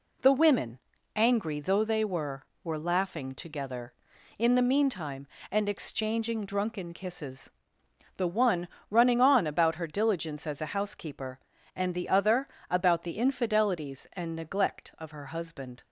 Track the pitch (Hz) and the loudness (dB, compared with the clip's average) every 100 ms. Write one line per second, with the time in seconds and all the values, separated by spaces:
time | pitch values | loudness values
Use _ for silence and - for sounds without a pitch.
0 | _ _ 262 269 320 233 117 117 _ _ | _ _ 4 6 4 4 0 -8 _ _
1 | _ - 233 240 165 147 147 196 214 220 | _ 0 2 2 0 -2 0 0 2 0
2 | 214 175 147 135 _ _ 175 156 165 175 | 0 -2 -2 -6 _ _ -6 -4 0 0
3 | 190 165 131 131 165 147 135 123 120 _ | 0 -6 -6 -8 -8 -6 -4 -6 -8 _
4 | _ - - - 233 247 247 277 277 190 | _ -20 -20 -2 2 4 4 4 2 0
5 | 151 135 139 - - 214 202 202 - - | -6 -6 -12 -18 -2 0 0 -4 -6 -4
6 | 220 226 226 226 196 202 214 208 170 170 | -2 -2 -2 -4 -2 -2 -2 -4 -8 -8
7 | 185 - 139 131 - _ _ _ _ _ | -8 -6 -8 -10 -18 _ _ _ _ _
8 | _ - 180 185 254 175 175 - _ 220 | _ -4 -2 2 2 2 -4 -12 _ 4
9 | 247 240 247 - 165 156 165 160 165 196 | 4 6 6 6 4 2 2 0 -4 0
10 | 220 175 165 151 160 143 156 202 202 - | 2 0 -2 -4 -6 -4 -4 -2 -4 -6
11 | 160 - 131 127 _ _ _ - 185 175 | -10 -6 -8 -8 _ _ _ -4 -2 -2
12 | 175 190 196 240 277 - - 180 180 170 | 2 2 4 2 0 -16 -4 2 2 2
13 | 175 156 254 - 226 214 214 170 147 135 | -2 0 0 0 0 2 2 0 -6 -8
14 | - - 170 165 160 196 196 - - - | -12 -6 -4 -6 -4 0 0 -2 -20 -14
15 | 160 151 139 165 165 139 127 123 _ | -12 -10 -8 -6 -6 -8 -10 -12 _